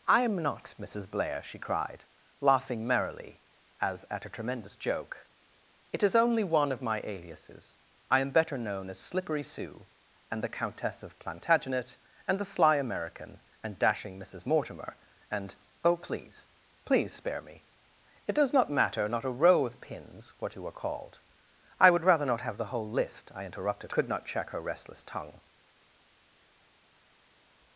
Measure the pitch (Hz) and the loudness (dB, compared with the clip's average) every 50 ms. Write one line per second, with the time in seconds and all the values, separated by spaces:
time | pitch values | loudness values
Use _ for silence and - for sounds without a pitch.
0 | _ - 196 240 254 233 208 180 160 147 - - - - - - 101 - - 104 | _ 4 4 4 4 2 2 2 0 0 -2 -2 -10 -14 -10 -10 -12 -8 -6 -8
1 | 98 92 - 104 90 78 71 71 - - - 101 - - 98 82 78 - - - | -6 -2 0 0 0 0 0 -4 -6 -8 -12 -10 -4 -2 0 0 0 -4 -6 -14
2 | - _ _ _ _ _ _ _ 139 139 135 127 - - 123 110 113 120 127 110 | -18 _ _ _ _ _ _ _ 4 4 4 4 2 -2 -4 -4 2 2 2 2
3 | 95 87 73 - - - - - _ _ _ _ _ _ _ _ 104 98 95 90 | 2 0 -4 -8 -12 -14 -16 -20 _ _ _ _ _ _ _ _ -2 -2 -2 -4
4 | - - 104 98 - 101 - - 110 117 127 127 98 101 - - - 123 90 78 | -6 -6 -6 -6 -6 -8 -8 -6 -4 -4 -4 -4 -8 -12 -12 -4 -2 -2 -2 -2
5 | 73 - - - - _ _ _ _ _ _ _ _ _ _ _ _ _ - 233 | -4 -8 -12 -16 -16 _ _ _ _ _ _ _ _ _ _ _ _ _ -2 2
6 | 208 196 - 226 233 240 233 226 208 170 160 151 143 139 131 113 127 113 110 107 | 2 4 6 4 4 4 4 2 2 4 4 4 4 2 0 -2 0 -2 0 0
7 | - 110 101 90 85 85 80 - - - - - - - - _ _ _ _ _ | -2 -4 -6 -6 -8 -10 -12 -14 -14 -16 -18 -16 -18 -18 -20 _ _ _ _ _
8 | _ _ 131 131 135 139 135 160 160 - 147 127 117 107 101 98 95 95 98 - | _ _ 4 4 4 6 4 4 4 4 -2 -4 -2 -2 -4 -4 -4 -6 -8 -8
9 | - - - 185 180 - 156 147 143 - - - 95 78 - - 104 - _ _ | -8 -4 -4 -4 -2 -2 -4 -4 -4 -6 -8 -8 -8 -8 -10 -16 -20 -20 _ _
10 | _ _ _ _ _ _ 113 110 107 117 - - 123 107 - - - 110 - - | _ _ _ _ _ _ -4 -4 -4 -4 -4 -4 -4 -4 -4 -2 -4 -4 -4 -4
11 | - 87 - _ - 92 82 85 - - 165 156 - 131 131 127 123 - - - | -12 -12 -14 _ -8 -8 -8 -6 2 2 2 4 4 -2 -2 -2 -2 -6 -14 -16
12 | _ - _ - - - 190 190 202 - - - 170 156 151 143 135 120 98 90 | _ -20 _ -10 -2 -2 -2 -2 -2 -6 2 4 6 6 6 4 0 -2 -2 -4
13 | 85 82 - - 80 80 82 82 _ _ _ _ - 107 98 - 120 110 107 - | -4 -6 -8 -12 -14 -14 -14 -18 _ _ _ _ -10 -10 -2 2 2 2 2 2
14 | - 101 95 95 95 - - 90 - 127 156 156 131 - 92 78 - - - - | -6 -10 -10 -10 -12 -12 -12 -10 -2 0 0 0 0 -2 -8 -8 -10 -10 -12 -14
15 | - _ - _ - _ 107 101 98 98 - - - _ _ _ - 170 175 165 | -20 _ -20 _ -8 _ -4 -4 -4 -6 -10 -14 -18 _ _ _ 2 2 2 2
16 | - - 135 87 60 - - - - _ _ _ _ _ _ _ _ - 269 196 | -2 -6 -6 -6 -6 -12 -16 -18 -18 _ _ _ _ _ _ _ _ 2 2 2
17 | 117 92 - - - 90 73 71 73 76 80 85 _ _ _ _ _ _ _ _ | 2 0 -6 -6 -4 -4 -4 -4 -6 -10 -18 -20 _ _ _ _ _ _ _ _
18 | _ - - - _ - 202 302 294 247 294 277 - - 147 135 113 95 - 113 | _ -20 -20 -8 _ 0 2 2 2 6 4 4 4 4 4 2 2 2 2 0
19 | 104 107 113 117 117 135 123 123 151 175 185 160 135 120 120 - - - 113 85 | 0 0 0 0 -2 -2 0 6 6 8 8 8 4 0 -4 -10 -14 -12 -12 -12
20 | 73 78 82 98 113 - - - 113 98 - 95 90 85 - - - 95 76 - | -12 -14 -16 -16 -16 -16 -10 -6 -6 -6 -6 -6 -8 -8 -8 -4 -4 -4 -4 -4
21 | - - - - - _ - _ _ _ _ _ _ - - - - 185 175 175 | -8 -14 -18 -20 -20 _ -20 _ _ _ _ _ _ -20 4 8 8 8 8 8
22 | 160 185 170 147 147 135 123 113 - 123 104 110 110 101 131 120 110 107 110 135 | 6 6 6 6 4 0 0 0 0 -6 -4 -4 -6 -4 -2 -4 -4 0 0 0
23 | 110 - - - - - - 95 98 92 87 101 92 101 104 - - 98 - - | 0 0 -4 -12 -14 -12 -10 -8 -8 -8 -6 -2 -2 -2 -2 -2 -6 -2 0 0
24 | 135 117 107 - - - - 107 - - - 85 82 85 80 - - - - - | 0 0 -2 -4 -4 -4 -4 -4 -4 -2 -6 -6 -4 -4 -6 -6 -10 -14 -16 -14
25 | - - - 92 76 76 - - _ _ _ _ _ _ _ _ _ _ _ _ | -14 -8 -8 -8 -8 -8 -14 -20 _ _ _ _ _ _ _ _ _ _ _ _
26 | _ _ _ _ _ _ _ _ _ _ _ _ _ _ _ _ _ _ _ _ | _ _ _ _ _ _ _ _ _ _ _ _ _ _ _ _ _ _ _ _
27 | _ _ _ _ _ _ _ _ _ _ _ _ _ _ _ | _ _ _ _ _ _ _ _ _ _ _ _ _ _ _